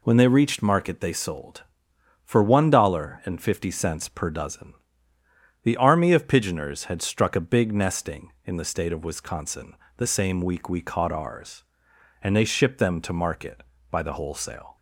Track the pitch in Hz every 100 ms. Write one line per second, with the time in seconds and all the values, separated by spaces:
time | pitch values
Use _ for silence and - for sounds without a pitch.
0 | - 117 123 135 143 - 104 98 - 85
1 | 85 80 - 76 - - _ _ _ _
2 | _ _ _ 117 104 135 156 139 101 85
3 | 85 - - 85 - 98 95 - 92 78
4 | - - 85 80 71 - - _ _ _
5 | _ _ _ _ _ _ 117 113 131 165
6 | 175 170 - 135 101 85 73 71 - 90
7 | - - 107 95 85 120 110 104 95 -
8 | - 76 - _ - 87 78 - 85 82
9 | 82 80 - 87 76 - - _ _ _
10 | - - 95 92 90 87 - 90 - -
11 | 85 78 67 - - - _ _ _ _
12 | _ _ 98 104 110 - 131 - 95 85
13 | - 87 85 78 - - - _ _ 85
14 | 76 73 73 76 - 57 - _